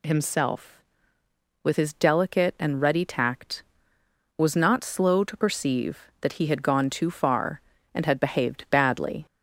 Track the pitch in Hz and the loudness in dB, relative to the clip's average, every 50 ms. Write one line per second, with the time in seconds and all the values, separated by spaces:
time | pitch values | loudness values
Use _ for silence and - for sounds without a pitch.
0 | - 151 156 151 147 - - 165 143 - - - - - - _ _ _ _ _ | 0 0 0 0 0 0 0 0 0 0 -2 -6 -10 -20 -20 _ _ _ _ _
1 | _ _ _ _ _ _ _ _ _ _ _ _ _ 151 156 - 151 151 - _ | _ _ _ _ _ _ _ _ _ _ _ _ _ 0 0 0 -2 -2 0 _
2 | - 156 151 165 190 185 - 196 175 180 - - 160 151 139 135 143 147 156 170 | 4 4 4 4 0 0 0 0 0 0 -2 -4 -4 -4 0 2 2 2 2 0
3 | - - - - 123 120 123 - - _ - - - _ _ _ _ _ _ _ | -2 -2 -2 0 0 0 -2 -4 -10 _ -14 -14 -14 _ _ _ _ _ _ _
4 | _ _ _ _ _ _ _ - 156 156 - 165 165 180 240 - - - - - | _ _ _ _ _ _ _ 0 0 2 2 2 4 4 2 2 -2 -8 -4 0
5 | 185 180 180 185 202 - - _ - 139 - - - 143 131 123 113 80 - - | 2 2 2 2 0 -2 -2 _ -2 -2 -2 -2 -2 -2 -2 -2 -2 -6 -8 -10
6 | - - _ _ - 143 - - 165 151 156 143 - 147 135 135 135 135 - - | -18 -20 _ _ -6 -6 -2 -2 -2 -2 -2 -2 0 0 2 2 0 -2 -2 -2
7 | 165 170 - - - 139 127 117 - - 160 - _ _ _ _ _ _ _ - | -4 -4 -2 -2 0 0 2 0 -2 -4 -8 -10 _ _ _ _ _ _ _ -4
8 | - - 139 135 - 139 - 139 123 120 131 - - _ - 143 139 131 120 - | 0 0 0 0 0 -2 0 -2 -2 -2 -4 -8 -4 _ 2 2 4 2 0 -2
9 | 73 - - - 156 _ _ _ | -4 -6 -6 -10 -12 _ _ _